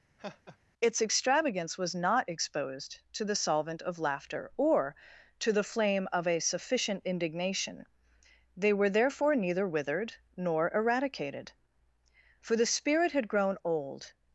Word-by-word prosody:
Its 230 -1 +3
extravagance 225 - +2
was 180 -1 -3
not 185 +8 +2
exposed 145 -4 -5
to 220 - -3
the 210 0 -2
solvent 165 -2 0
of 180 -1 -5
laughter 145 -3 -4
or 300 +2 +3 0.5
to 230 - +1
the 210 0 +3
flame 200 -3 +1
of 180 0 0
a 170 -1 +3
sufficient 190 +5 0
indignation: 180 +1 -3 0.7
they 210 +2 +4
were 200 0 +3
therefore 275 +7 +3
neither 190 -3 0
withered 160 +6 -2 0.2
nor 170 -2 0
eradicated. 235 - -1 0.9
For 230 - 0
the 235 - +4
spirit 315 +8 +3
had 280 -5 0
grown 200 -2 +1
old. 155 -5 -4
195 Hz, 130 wpm, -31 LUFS, 170-230 Hz, 0.9 s, they